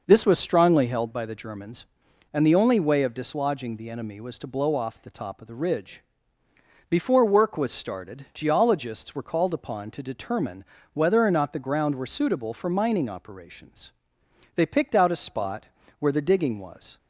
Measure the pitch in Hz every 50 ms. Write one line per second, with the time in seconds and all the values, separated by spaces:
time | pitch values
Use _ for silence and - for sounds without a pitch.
0 | _ - 190 226 - 220 175 - - - - 170 170 175 170 151 127 120 127 117
1 | 117 113 117 123 113 110 110 - - 113 107 101 101 104 120 - - _ _ _
2 | _ _ _ _ _ _ - 151 151 156 165 185 220 247 247 214 160 147 147 143
3 | 139 123 117 127 123 - - 147 139 143 143 131 131 117 113 107 113 113 113 120
4 | 113 107 101 101 113 123 117 - - 127 120 135 143 156 156 135 113 113 - _
5 | _ 104 _ - 110 98 98 _ 123 110 117 120 156 180 160 110 92 - - -
6 | _ _ _ _ _ _ _ _ _ _ _ _ _ _ _ _ _ _ 170 175
7 | - - 254 262 240 208 196 208 220 208 - 160 139 120 - - - 120 101 95
8 | 92 87 113 135 135 _ _ - 156 147 151 175 226 240 208 151 120 117 110 -
9 | - - - 143 - - - 165 180 185 165 - - - 117 104 104 107 - -
10 | 131 127 127 - - - 240 233 170 110 90 98 98 _ - _ _ _ _ 143
11 | 156 170 208 226 233 208 175 156 147 143 - 147 127 131 143 151 151 147 143 127
12 | 131 - - - 294 277 196 139 117 110 117 - - 175 175 190 214 233 226 190
13 | 139 110 95 90 _ - 98 95 85 85 - - - - _ - - - _ _
14 | _ _ _ _ _ _ _ _ _ _ _ - 165 - - - 202 _ - 208
15 | 180 175 170 - - - _ 110 101 95 98 107 _ _ _ _ _ - _ _
16 | 147 147 139 151 143 147 196 185 165 131 110 101 95 87 - - - - - _
17 | _